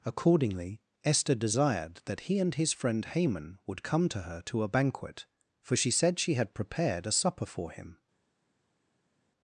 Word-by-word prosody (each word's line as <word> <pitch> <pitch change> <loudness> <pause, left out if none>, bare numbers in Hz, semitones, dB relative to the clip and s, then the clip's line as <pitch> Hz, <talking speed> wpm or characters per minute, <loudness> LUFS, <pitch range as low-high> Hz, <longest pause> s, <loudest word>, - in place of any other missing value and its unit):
Accordingly, 110 - +1 0.2
Esther 150 -1 +4
desired 110 - 0
that 100 - -6
he 195 +2 -1
and 180 -3 0
his 160 -1 +2
friend 110 -4 -2
Haman 95 - -2
would 95 -3 -9
come 170 +3 +1
to 100 - -6
her 85 0 -11
to 110 -2 -2
a - - -1
banquet, 130 +5 -1 0.3
for - - -2
she 125 - +3
said 170 +9 +4
she 170 - +2
had 120 -8 -2
prepared 85 +2 -3
a 110 - -4
supper 105 0 +2
for - - -9
him. - - -17
120 Hz, 165 wpm, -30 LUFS, 95-155 Hz, 0.3 s, Esther